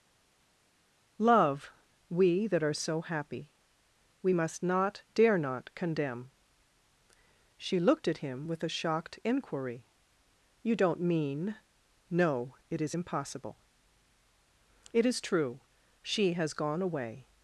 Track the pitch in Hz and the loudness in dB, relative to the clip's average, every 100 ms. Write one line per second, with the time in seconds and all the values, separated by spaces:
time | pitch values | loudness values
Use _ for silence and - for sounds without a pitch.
0 | _ _ _ _ _ _ _ _ _ _ | _ _ _ _ _ _ _ _ _ _
1 | _ - 220 226 156 143 - - _ _ | _ 2 6 6 6 2 -8 -20 _ _
2 | _ 175 185 175 220 175 151 151 - 160 | _ 4 4 4 0 0 0 -2 -4 -4
3 | 165 160 147 120 147 _ _ _ _ _ | -4 -6 -6 -12 -14 _ _ _ _ _
4 | _ _ 190 175 160 - 180 185 196 - | _ _ 0 2 0 -2 0 2 0 -4
5 | _ - 226 196 143 127 - - 175 156 | _ 4 6 4 0 -6 -10 -6 -4 -2
6 | 143 120 131 _ _ _ _ _ _ _ | -4 -6 -14 _ _ _ _ _ _ _
7 | _ _ _ _ _ _ - 190 180 311 | _ _ _ _ _ _ -2 2 4 2
8 | - 156 143 127 151 165 165 - 175 160 | 0 -2 -6 -8 -8 -6 -6 -4 -2 -4
9 | - - 220 262 - 147 131 120 _ _ | -6 -6 -2 -2 -2 -6 -6 -8 _ _
10 | _ _ _ _ _ _ 226 233 185 156 | _ _ _ _ _ _ -2 2 2 2
11 | 175 165 143 143 190 214 _ _ _ _ | 2 2 0 -2 -6 -8 _ _ _ _
12 | _ 170 175 127 127 - _ 160 151 156 | _ 2 2 0 -4 -12 _ -4 -4 -4
13 | - 156 139 123 110 - _ _ _ _ | -4 -6 -6 -10 -14 -16 _ _ _ _
14 | _ _ _ _ _ _ _ _ - 233 | _ _ _ _ _ _ _ _ -2 2
15 | 226 - - 180 135 135 _ _ _ _ | 2 0 -2 0 0 -6 _ _ _ _
16 | - - 190 170 160 - 151 156 190 156 | -6 0 0 0 -4 -2 -4 -2 -2 -4
17 | 117 127 - _ | -6 -10 -20 _